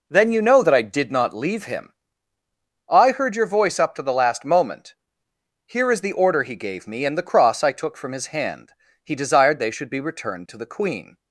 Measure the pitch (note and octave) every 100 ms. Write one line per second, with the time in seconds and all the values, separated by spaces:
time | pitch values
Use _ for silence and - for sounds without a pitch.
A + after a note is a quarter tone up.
0 | _ E3 A3+ A3+ G#3+ C4+ E3 C3 G#2+ C#3+
1 | B2 B2+ A#2 G#2 D3+ A3 - F#2 G1+ _
2 | _ _ _ _ _ _ _ _ - E3
3 | B3+ B3+ C4 G#3 G3+ G#3 G3 - D#3+ -
4 | C3+ B2+ A#2+ A#2 C#3 F3 C3 D2 - _
5 | _ _ _ _ _ _ _ A#3 B3+ A3
6 | G3+ F3+ F#3 D#3 B2+ A2 G#2 F#2 G#2 A2+
7 | C#3 D#3 - G3+ A#2+ - D3 - D#3 -
8 | C3 C3 - D#3 A2+ C2+ A1+ _ _ _
9 | - C#3 C#3 C#3+ C3+ D3+ A2+ - C3+ C3+
10 | D3 D#3 A#2 F2+ F2+ A2 A2+ - G3+ A2
11 | C2+ _ _